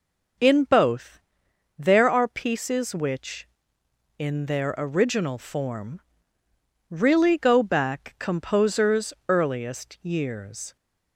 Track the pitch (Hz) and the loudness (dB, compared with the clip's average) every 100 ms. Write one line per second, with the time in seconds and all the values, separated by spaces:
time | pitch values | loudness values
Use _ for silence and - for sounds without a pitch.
0 | _ _ _ _ 254 285 269 254 135 120 | _ _ _ _ 4 4 4 4 4 0
1 | - - _ _ _ _ _ - 151 202 | -10 -20 _ _ _ _ _ -6 4 4
2 | 247 247 240 - 240 226 - 254 240 180 | 4 2 -2 -4 -6 -4 -4 -4 -4 -4
3 | 147 131 - - - _ _ _ _ _ | -4 -6 -10 -16 -18 _ _ _ _ _
4 | _ _ 147 147 143 147 139 - 143 151 | _ _ -6 -4 -4 -2 -2 -4 -4 0
5 | 240 226 156 123 - 147 135 113 104 165 | 0 0 -4 -6 -8 -6 -6 -8 -10 -12
6 | _ _ _ _ _ _ _ _ _ 165 | _ _ _ _ _ _ _ _ _ 0
7 | 247 330 349 339 254 240 214 160 131 139 | 2 4 4 2 4 4 4 0 0 -6
8 | - _ - 175 - 208 214 208 214 220 | -14 _ -4 -4 0 0 2 0 0 0
9 | 220 - - 180 151 123 120 127 - - | -4 -12 0 0 0 -4 -8 -10 -16 -14
10 | 175 170 139 110 98 107 - _ _ _ | -6 -4 -4 -8 -12 -14 -16 _ _ _
11 | _ | _